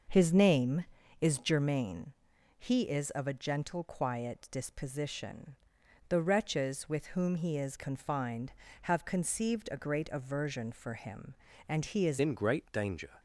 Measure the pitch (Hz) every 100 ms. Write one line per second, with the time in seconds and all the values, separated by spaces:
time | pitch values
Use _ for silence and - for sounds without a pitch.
0 | - 196 165 180 202 143 123 151 - -
1 | - - 160 147 - 151 143 139 107 85
2 | - - _ _ _ _ - 254 220 143
3 | 143 - 139 135 - 143 147 175 165 -
4 | 131 120 120 - - 135 - - 135 139
5 | 147 - 104 - - 135 _ _ _ -
6 | - 175 160 202 - 151 135 135 - 151
7 | - 185 180 175 170 147 135 - - 135
8 | - 143 123 117 127 - - - - 170
9 | - 180 165 - 226 233 - 139 147 147
10 | 160 143 131 143 147 135 113 - 120 110
11 | - - - - - - - 156 147 208
12 | 170 135 151 127 101 143 - 107 101 87
13 | - -